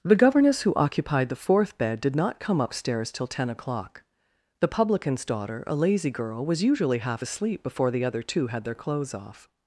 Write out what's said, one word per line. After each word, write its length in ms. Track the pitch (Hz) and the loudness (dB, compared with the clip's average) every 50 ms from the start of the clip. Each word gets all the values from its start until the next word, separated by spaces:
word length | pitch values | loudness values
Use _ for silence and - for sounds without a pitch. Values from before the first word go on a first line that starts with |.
| _ | _
The 120 | 170 214 | 6 6
governess 480 | 190 247 262 269 285 277 285 269 - - | 8 8 6 6 6 6 6 4 4 0
who 100 | 196 - | 0 2
occupied 560 | - 147 147 - - 147 - 147 135 131 123 | 2 0 2 0 -4 -2 0 0 0 2 0
the 60 | 131 | -4
fourth 420 | - - - 185 202 208 - - | -6 2 2 4 4 4 0 -2
bed 240 | - 123 110 113 110 | -2 -2 -2 -2 0
did 140 | - 139 135 | -2 0 0
not 240 | 151 170 226 - _ | 0 0 -2 -4 _
come 200 | - - 196 156 | -2 0 0 0
upstairs 520 | 123 - - - - 135 120 113 110 - | 0 -2 -4 -6 -4 -2 -2 -2 -4 -6
till 160 | - - 127 | -6 -8 -8
ten 240 | 120 - - 131 120 | -6 -4 -4 -4 -4
o'clock; 520 | 117 - - 131 123 110 92 - _ - _ _ _ _ _ _ _ _ _ _ _ _ | -6 -8 -6 -6 -6 -6 -6 -10 _ -20 _ _ _ _ _ _ _ _ _ _ _ _
the 80 | - | -2
publican's 560 | - - - 226 214 214 185 - 147 131 123 - | 0 2 0 2 2 2 0 0 -2 -2 -2 -2
daughter, 400 | - 120 107 101 101 113 120 - | -4 -4 -4 -4 -6 -8 -8 -6
a 80 | - 151 | -4 0
lazy 340 | 143 160 185 202 196 160 143 | 2 2 2 2 2 0 -2
girl, 340 | 117 - 117 110 110 117 139 | -2 -2 -6 -6 -4 -6 -2
was 200 | 156 170 156 190 | -2 -2 0 2
usually 340 | 254 294 247 185 131 123 | 2 2 2 2 0 0
half 260 | 120 120 127 117 - | 0 -2 -4 -4 -4
asleep 440 | 127 - - - 208 226 202 - _ | -6 -8 -6 -4 -2 -2 -4 -4 _
before 260 | 135 - - 131 127 | -8 -2 0 0 2
the 160 | 120 123 123 | 2 0 -2
other 160 | 127 117 117 | -2 -2 -4
two 260 | 113 - - 175 139 | -8 -4 -2 -2 -2
had 160 | 117 113 117 107 | -2 -4 -6 -6
their 120 | 117 117 | -6 -8
clothes 400 | - - 151 147 147 143 135 - | -6 -4 -4 -4 -4 -4 -6 -8
off. 340 | 101 101 107 110 - - _ _ _ _ | -10 -12 -14 -18 -20 -20 _ _ _ _